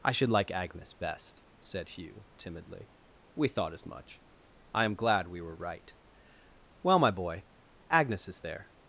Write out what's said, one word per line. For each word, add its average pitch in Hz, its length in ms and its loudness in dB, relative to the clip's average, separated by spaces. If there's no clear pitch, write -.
"I 131 80 2
should 131 180 2
like 101 220 4
Agnes 92 420 -6
best," - 500 -8
said - 300 -8
Hugh, 98 360 -14
timidly. 80 520 -12
"We 147 120 4
thought 82 260 -2
as - 120 -16
much. - 360 -16
I 113 120 2
am 107 100 0
glad 101 320 4
we 87 140 -10
were 82 140 -10
right. 85 380 -10
Well, 185 160 6
my 135 120 6
boy, 92 340 -6
Agnes 139 380 2
is 92 120 -14
there." - 300 -10